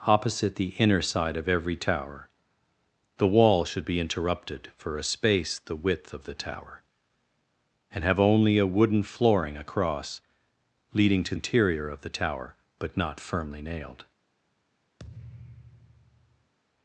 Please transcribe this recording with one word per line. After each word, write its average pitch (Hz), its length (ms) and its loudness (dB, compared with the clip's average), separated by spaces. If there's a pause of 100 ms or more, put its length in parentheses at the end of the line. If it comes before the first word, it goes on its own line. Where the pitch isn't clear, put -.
Opposite 107 480 2
the 92 240 -4
inner 104 220 6
side 82 360 -2
of 80 100 -4
every 87 280 0
tower 71 520 -4 (880)
the 101 100 4
wall 101 380 6
should - 200 -6
be 87 140 -2
interrupted 85 760 -4
for 76 220 -8
a 82 60 -8
space - 560 0
the - 160 -8
width 82 360 -4
of 73 120 -14
the - 100 -12
tower, - 480 -12 (1080)
and 98 120 -6
have 90 160 4
only 107 380 6
a 101 80 4
wooden 104 380 2
flooring 92 520 0
across, 76 680 -4 (680)
leading 98 320 4
to 90 120 -6
interior 82 560 0
of 71 140 -12
the - 60 -12
tower 69 460 -6 (240)
but - 180 -6
not 80 240 -4
firmly 76 400 -6
nailed. 76 460 -12 (2750)